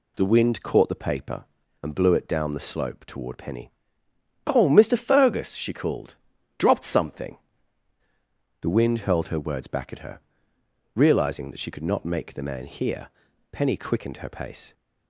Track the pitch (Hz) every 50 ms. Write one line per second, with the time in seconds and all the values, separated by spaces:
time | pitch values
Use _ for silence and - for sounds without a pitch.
0 | _ _ _ - 98 95 110 113 117 120 113 - - - - 107 - - 92 -
1 | - 80 73 67 - - 60 50 - _ _ _ _ _ _ _ - 76 73 87
2 | 92 92 87 78 - - 80 80 78 76 73 71 - - - - 69 62 - _
3 | - - - 71 62 62 62 - - - 67 60 58 - _ _ _ _ _ _
4 | _ _ _ _ _ _ _ _ _ - 277 262 196 139 143 196 220 - 247 -
5 | - - 247 285 269 247 139 85 69 - - - - - 82 - - 85 71 57
6 | 55 - - _ _ _ _ _ _ _ _ _ 269 269 262 - - - 214 -
7 | 170 147 - - - - - _ _ _ _ _ _ _ _ _ _ _ _ _
8 | _ _ _ _ _ _ _ _ _ _ _ _ - - 90 113 117 117 120 113
9 | 98 104 90 82 80 - 82 78 73 78 73 67 64 - - 67 64 - - -
10 | - 50 50 - _ _ _ _ _ _ _ _ _ _ _ _ _ _ _ 107
11 | 139 160 135 98 73 71 69 - 69 69 - - - - - 73 76 85 101 -
12 | - 85 85 80 - - - 87 71 71 67 64 65 71 - - 139 117 - -
13 | - - _ _ _ _ _ _ _ _ - - 143 139 101 - - - - -
14 | - - 65 - - 64 - - 67 57 - - - - _ _ _ _ _ _
15 | _